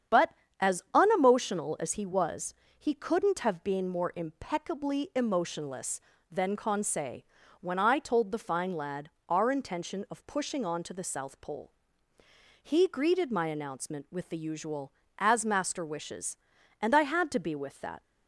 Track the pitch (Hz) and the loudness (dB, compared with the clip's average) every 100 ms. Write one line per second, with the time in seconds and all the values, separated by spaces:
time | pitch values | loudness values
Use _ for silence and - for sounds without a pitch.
0 | _ 233 330 _ _ _ 196 180 _ 277 | _ 4 4 _ _ _ 0 0 _ 6
1 | 392 440 262 247 - 180 143 156 - - | 6 8 8 8 2 -4 -4 -4 -4 -4
2 | 196 185 165 - - _ _ _ - - | 0 2 2 -2 -10 _ _ _ -4 -4
3 | - 349 403 381 240 170 - 190 185 175 | 0 2 2 2 -2 -2 -2 -2 -2 -2
4 | 175 - 160 _ - 302 - 294 285 277 | -2 -4 -8 _ -4 -4 -2 -4 -2 -2
5 | 285 254 240 180 170 - 147 127 127 - | -2 -2 0 0 -2 -6 -8 -8 -8 -10
6 | _ _ _ 170 185 208 226 202 202 180 | _ _ _ -4 -2 -2 -2 -2 -2 -4
7 | 139 - _ _ - _ 175 185 214 294 | -4 -10 _ _ -20 _ -6 0 2 2
8 | - 233 202 190 - 170 185 170 143 143 | 2 0 0 -6 -2 -2 0 -4 -6 -8
9 | 147 _ - 175 233 269 - 175 - 190 | -10 _ 0 2 2 0 -4 -8 -6 -8
10 | - - - 285 - 294 190 170 175 185 | -10 -14 -6 -6 -4 -4 -2 -4 -6 -10
11 | 175 143 135 - - 151 - _ _ _ | -8 -8 -8 -12 -12 -12 -12 _ _ _
12 | _ _ _ _ _ _ - 320 359 254 | _ _ _ _ _ _ 0 4 4 2
13 | 311 359 311 196 160 151 143 131 - 147 | 2 2 2 0 0 -2 -6 -8 -8 -10
14 | - 180 - 165 156 156 160 147 139 _ | -8 -10 -8 -8 -6 -6 -6 -8 -8 _
15 | _ - 202 233 220 196 - - 160 147 | _ 0 2 4 2 0 0 -6 -6 -8
16 | - 90 - - _ _ _ _ 220 294 | -8 -10 -10 -12 _ _ _ _ 4 4
17 | 277 330 330 233 165 151 139 - 85 82 | 4 0 0 -2 -2 -6 -8 -10 -12 -12
18 | _ _ | _ _